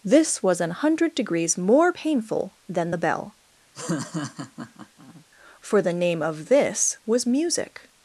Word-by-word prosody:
This 300 Hz, +10 st, +4 dB
was 180 Hz, -3 st, +2 dB
an 170 Hz, -1 st, -2 dB
hundred 315 Hz, -, 0 dB
degrees 170 Hz, -9 st, 0 dB
more 265 Hz, -, +5 dB
painful 270 Hz, -, -3 dB
than 175 Hz, -2 st, -3 dB
the 180 Hz, -, -3 dB
bell, 175 Hz, +5 st, -3 dB, 2.2 s
for 210 Hz, -2 st, +2 dB
the 180 Hz, -2 st, -1 dB
name 175 Hz, -2 st, -1 dB
of 155 Hz, -1 st, -6 dB
this 275 Hz, +3 st, +3 dB
was 240 Hz, +2 st, +1 dB
music. 300 Hz, +7 st, -2 dB
210 Hz, 125 wpm, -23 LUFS, 175-285 Hz, 2.2 s, more